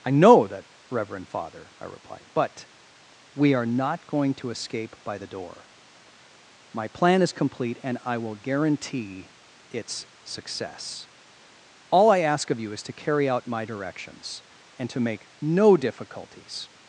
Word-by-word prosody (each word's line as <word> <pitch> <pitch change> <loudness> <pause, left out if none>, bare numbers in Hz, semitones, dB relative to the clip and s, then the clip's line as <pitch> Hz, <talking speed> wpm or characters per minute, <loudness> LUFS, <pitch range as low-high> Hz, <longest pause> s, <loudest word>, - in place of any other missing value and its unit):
"I 125 - -2
know 195 - +10
that, - - -12 0.2
reverend - - -6
father," - - -10
I - - -13
replied, - - -17
"but - - -2 0.7
we 145 0 +5
are 120 -2 +1
not 130 +8 -2
going 145 -3 0
to 135 -3 -8
escape 115 0 -7
by 105 -2 -7
the 100 -1 -13
door. 95 -2 -14 1.0
My 110 -1 -6
plan 180 - +4
is 175 - +3
complete, 125 -4 -3
and 125 -2 -4
I 120 -1 -2
will 110 -2 -7
guarantee 130 - -3 0.4
its - - -7 0.2
success. - - -8 0.8
All 200 +6 +8
I 195 -4 +7
ask 150 -3 +1
of - - -1
you 110 -2 -7
is 105 - -9
to 130 -2 -11
carry 150 -3 0
out 125 -1 -1
my 115 -2 -4
directions, 110 -4 -10 0.3
and 125 -2 -6
to 135 - -7
make 115 -4 -3
no 185 +6 +7
difficulties. - - -8
130 Hz, 155 wpm, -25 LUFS, 115-150 Hz, 1.0 s, know